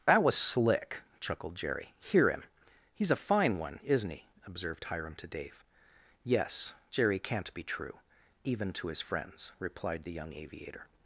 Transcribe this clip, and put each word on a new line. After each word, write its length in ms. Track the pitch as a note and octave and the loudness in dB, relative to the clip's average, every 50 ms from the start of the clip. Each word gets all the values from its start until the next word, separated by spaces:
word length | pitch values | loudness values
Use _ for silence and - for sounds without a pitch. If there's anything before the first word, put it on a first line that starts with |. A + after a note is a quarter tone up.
| _ | _
"That 180 | - E3+ A3 F3 | 6 6 8 6
was 120 | C#3 - | 6 6
slick," 640 | - - - - B2+ A#2 A#2 G#2 - - - - - - _ _ _ | 6 6 6 4 4 4 4 4 2 0 -6 -12 -12 -12 _ _ _
chuckled 360 | - - E2+ - - E2+ F2 | -6 -6 -6 -6 -6 -10 -8
Jerry. 380 | F#2 - D2 C2+ - - - _ _ | -6 -4 -4 -4 -4 -6 -12 _ _
"Hear 300 | - - - F#3 C3 E2+ | -6 4 6 6 6 6
him! 140 | C#2+ D2 - - _ _ _ - _ _ _ _ _ | 2 0 -8 -18 _ _ _ -20 _ _ _ _ _
He's 180 | _ G#3 E3+ | _ 2 2
a 40 | C#3 | 2
fine 420 | - - - G3+ G#3 F#3+ B2+ G2 | 0 2 2 4 4 4 4 2
one, 220 | E2+ D#2+ D2 D2 - - | 0 -4 -6 -8 -10 0
isn't 260 | C3+ C#3+ B2 G#2 F2+ | 2 2 2 2 -2
he?" 180 | D2+ C#2 - _ _ - - | -6 -8 -12 _ _ -20 -16
observed 380 | G#2 F2+ E2+ F2+ E2 D#2+ - - | -12 -10 -6 -4 -6 -6 -6 -6
Hiram 300 | - F#2+ E2+ D#2+ D#2+ D#2+ | -6 -4 -4 -4 -6 -10
to 120 | - - | -12 -12
Dave. 360 | D#2+ - D#2 C#2+ C#2+ - - - _ _ _ _ _ _ - _ _ _ _ _ | -8 -8 -8 -8 -10 -14 -20 -20 _ _ _ _ _ _ -20 _ _ _ _ _
"Yes, 500 | A#2+ B2 A2 - - - - - - - - _ _ | 0 2 2 2 0 -2 -2 -2 -4 -8 -14 _ _
Jerry 300 | - - G2+ G#2 G2 F#2+ | -2 2 2 2 2 0
can't 340 | - - A#2+ G#2 - - _ | -2 -4 -4 -4 -4 -6 _
be 100 | F2 E2 | -10 -8
true, 360 | - - - D2+ - - - _ _ _ _ _ _ _ _ _ | -8 -8 -6 -8 -10 -10 -14 _ _ _ _ _ _ _ _ _
even 300 | C3+ B2 G#2 G#2 F#2+ F2 | -4 -2 -2 -2 -4 -4
to 140 | - - | -4 -6
his 140 | E2+ D#2+ - | -4 -4 -6
friends," 500 | - - F#2 D#2+ - - - - - - - _ | -4 -2 -4 -4 -4 -6 -8 -8 -10 -10 -8 _
replied 440 | F#2 F2 - - - F#2 E2 E2 D#2+ | -8 -8 -6 -4 -4 -4 -4 -4 -6
the 80 | F2 | -8
young 220 | E2+ E2 D#2 D#2+ D2 | -8 -8 -8 -8 -10
aviator. 540 | D2+ D#2 C#2+ D2 D2 D2+ - C#2+ D2 - _ _ _ _ | -12 -12 -12 -12 -12 -12 -12 -12 -14 -16 _ _ _ _